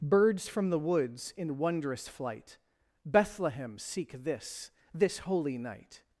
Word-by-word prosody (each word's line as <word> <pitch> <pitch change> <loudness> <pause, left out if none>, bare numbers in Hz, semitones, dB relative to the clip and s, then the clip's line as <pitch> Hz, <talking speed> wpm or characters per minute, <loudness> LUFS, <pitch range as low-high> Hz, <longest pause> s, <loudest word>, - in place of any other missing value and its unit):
Birds 200 +5 +6
from 195 -4 0
the 165 - +3
woods 140 -7 0
in 155 -7 -4
wondrous 155 -6 -1
flight, - - -8 0.5
Bethlehem 160 - +2
seek 170 - -6
this - - -5 0.2
this 185 +2 +3
Holy 160 -9 -1
Night. 120 -5 -11
165 Hz, 125 wpm, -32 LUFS, 135-190 Hz, 0.5 s, Birds